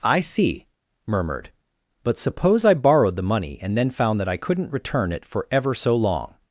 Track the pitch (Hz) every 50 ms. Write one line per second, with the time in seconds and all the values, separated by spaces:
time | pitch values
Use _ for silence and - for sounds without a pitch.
0 | - 113 135 180 185 - - - 190 104 69 - _ _ _ _ _ _ _ _
1 | _ - 104 98 87 80 69 62 - - _ _ _ _ _ _ _ _ _ _
2 | _ 120 120 - - 160 - - - 180 214 226 220 214 185 143 123 139 151 156
3 | 120 95 90 90 90 95 110 110 87 71 69 - - 98 104 117 127 131 127 -
4 | 123 110 110 104 95 92 92 90 - - 180 180 185 - 151 127 _ - - 135
5 | 101 87 85 - - _ - 107 - _ 131 135 127 135 120 - - 123 117 117
6 | 110 101 87 69 58 - _ _ _ _